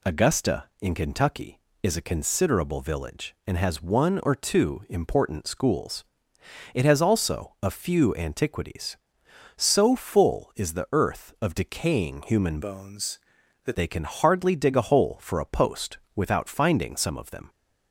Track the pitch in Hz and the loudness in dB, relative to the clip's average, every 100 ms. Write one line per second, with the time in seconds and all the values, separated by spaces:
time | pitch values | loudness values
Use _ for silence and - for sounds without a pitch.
0 | 98 78 120 - - 64 - _ 98 85 | -4 2 2 4 -2 -4 -6 _ -4 -2
1 | 76 71 143 - - _ _ _ 101 76 | -4 0 -2 -2 -14 _ _ _ -4 -4
2 | - 85 - - 185 104 73 69 65 71 | -4 -4 -2 0 2 2 0 -4 -4 -6
3 | 62 - - _ - 90 92 80 85 110 | -6 -12 -16 _ -6 -2 -2 -2 0 2
4 | 165 190 - 135 - 185 104 69 - 90 | 2 0 -2 -2 0 0 0 -2 -8 -8
5 | 80 143 120 - - - 131 78 - - | 0 0 0 -4 -10 -2 0 0 -4 -12
6 | _ _ _ _ - - - 123 139 143 | _ _ _ _ -20 -20 -8 0 4 4
7 | 170 220 - - - _ 98 - - 175 | 4 2 0 -4 -8 _ -6 -4 0 4
8 | 123 - 82 - 151 - - - - - | 4 2 -4 -2 -2 -2 -10 -10 -12 -12
9 | _ _ _ - - - - - 220 254 | _ _ _ -20 -20 -4 2 4 4 4
10 | - 208 156 55 - - 90 85 - 151 | 4 4 4 2 -10 -6 -4 -4 0 2
11 | 101 - - _ 104 - 92 - 165 143 | 2 -2 -20 _ -4 -2 -6 -2 0 0
12 | 78 69 - 110 90 76 101 95 98 101 | -2 -6 -2 0 2 -2 -6 -10 -16 -10
13 | - - _ _ _ _ - 104 85 - | -10 -10 _ _ _ _ -6 -4 -4 -4
14 | 76 - 156 180 185 170 139 131 110 139 | -6 2 4 4 2 2 2 2 4 4
15 | 95 - - 82 71 - 135 - - - | 4 -2 -4 -4 -2 0 0 0 -10 -12
16 | _ - 92 101 - - 160 143 64 - | _ -4 0 0 -2 0 2 2 -2 -4
17 | - 65 55 - - _ _ _ _ | -4 -4 -10 -16 -16 _ _ _ _